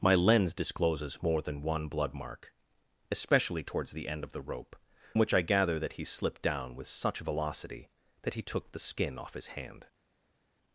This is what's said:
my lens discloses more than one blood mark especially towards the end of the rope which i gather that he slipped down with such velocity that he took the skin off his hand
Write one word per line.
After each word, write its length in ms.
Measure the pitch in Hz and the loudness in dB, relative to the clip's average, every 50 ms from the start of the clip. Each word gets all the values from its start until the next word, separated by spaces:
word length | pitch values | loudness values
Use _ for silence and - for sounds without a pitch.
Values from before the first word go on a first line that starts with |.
| - | 6
my 120 | 95 95 | 6 6
lens 400 | 90 90 104 117 110 98 87 - | 6 8 8 6 6 6 2 0
discloses 680 | - 80 - - - 87 82 80 73 73 71 - - | -2 -2 -2 0 2 2 2 2 0 -4 -6 -6 -2
more 200 | - 85 80 78 | 0 2 2 2
than 200 | - - 76 71 | 0 -2 -6 -2
one 280 | 73 80 80 78 78 76 | -2 -2 -2 -2 -2 -2
blood 240 | 76 76 73 69 69 | 0 -2 -2 -2 -2
mark 400 | 69 62 60 58 - - - _ _ _ _ _ _ _ _ _ _ _ _ | -8 -8 -10 -12 -12 -16 -20 _ _ _ _ _ _ _ _ _ _ _ _
especially 540 | - - - - 143 131 - - 90 82 76 | -4 -4 2 2 2 2 2 0 -2 -4 -4
towards 260 | - - 82 76 - | -2 -4 -4 -4 -4
the 160 | - 80 - | -6 -8 -6
end 160 | 71 76 76 73 | -6 -4 -6 -6
of 80 | 73 | -6
the 100 | - 76 | -8 -8
rope 360 | 67 73 69 64 - _ - - _ _ _ _ - - - 110 | -6 -6 -8 -8 -8 _ -20 -20 _ _ _ _ -20 -2 4 4
which 160 | 110 - 104 | 4 6 4
i 80 | 92 | 2
gather 380 | 87 - 101 98 95 85 82 78 | 4 4 4 4 4 4 2 0
that 140 | 78 76 - | -2 -4 -4
he 100 | - 78 | -4 -2
slipped 380 | - - - - 82 - - | -2 -2 0 0 -2 -2 0
down 340 | - 82 76 69 64 64 62 | -2 0 0 0 -4 -6 -8
with 100 | 64 67 | -8 -4
such 320 | - - - - - - - | -4 -2 0 0 0 -2 0
velocity 720 | 85 80 73 78 76 76 71 - - 67 60 58 - _ _ _ _ _ _ _ | -4 -2 0 0 0 -2 -2 -4 -6 -6 -8 -12 -12 _ _ _ _ _ _ _
that 120 | - - - | -6 -6 -4
he 100 | 113 - | -4 -6
took 260 | - - 98 - - | -4 -4 -4 -4 -4
the 100 | - - | -8 -6
skin 380 | - - - - 92 73 64 62 | -4 -4 -2 -2 -2 -2 -2 -8
off 160 | - - - | -10 -10 -8
his 140 | 65 - - | -8 -8 -8
hand 400 | - 69 65 57 52 53 - _ _ _ _ _ _ _ _ _ _ _ _ _ _ _ _ _ | -8 -10 -10 -10 -12 -18 -20 _ _ _ _ _ _ _ _ _ _ _ _ _ _ _ _ _